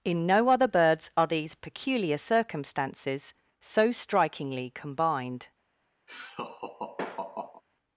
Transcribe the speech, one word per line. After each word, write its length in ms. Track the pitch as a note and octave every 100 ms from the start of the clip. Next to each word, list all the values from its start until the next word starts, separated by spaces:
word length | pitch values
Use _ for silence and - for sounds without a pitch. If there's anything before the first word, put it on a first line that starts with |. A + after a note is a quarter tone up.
In 220 | - E3+
no 240 | E3+ G3+ B3
other 180 | B3+ B3+
birds 440 | F3+ E3 D#3+ -
are 120 | - D#3+
these 260 | D#3+ D#3
peculiar 640 | - - - - B3+ F3 D3
circumstances 1160 | - A3+ A3 D#3 C#3+ - C3+ - - C#3 - _ _ _
so 320 | - - A3
strikingly 800 | A#3 - G3+ D#3+ - C#3 C3 B2+
combined. 800 | - D3+ C3+ E3 C#3+ B2+ B2 - _ _ _ _ _ _ - - - - - - - G#2+ - G#2+ - F#2+ - - - _ _ _